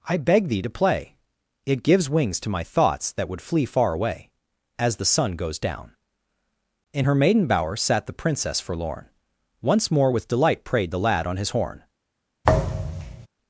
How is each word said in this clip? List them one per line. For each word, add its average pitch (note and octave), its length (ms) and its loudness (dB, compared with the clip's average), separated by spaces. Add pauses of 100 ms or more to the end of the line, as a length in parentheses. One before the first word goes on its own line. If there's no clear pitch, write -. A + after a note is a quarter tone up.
I E3+ 120 0
beg F3 300 4
thee G#2 160 0
to A#2 60 -4
play! D3 460 -2 (520)
It C3+ 160 -2
gives E3 260 4
wings D3 300 0
to - 100 -6
my F2+ 140 -2
thoughts G#2 480 0
that F2+ 180 -4
would F2+ 120 -8
flee D#3+ 240 -2
far A#2 280 0
away, F#2 380 -6 (480)
As A#2+ 160 0
the G2 100 -8
sun G#2+ 300 0
goes D#2+ 240 -6
down." B1 340 -8 (1000)
In C#3 140 0
her C#3 120 2
maiden E3+ 320 4
bower F2 280 0
sat - 320 0
the - 60 -10
Princess - 480 -4
forlorn, E2 480 -8 (520)
Once F#3 300 0
more C#3 200 4
with A2+ 180 -2
delight B2+ 340 2
prayed G2 280 -2
the F2+ 80 -2
lad F#2 280 0
on F2+ 80 -2
his G2 140 -4
horn. - 360 -4 (1700)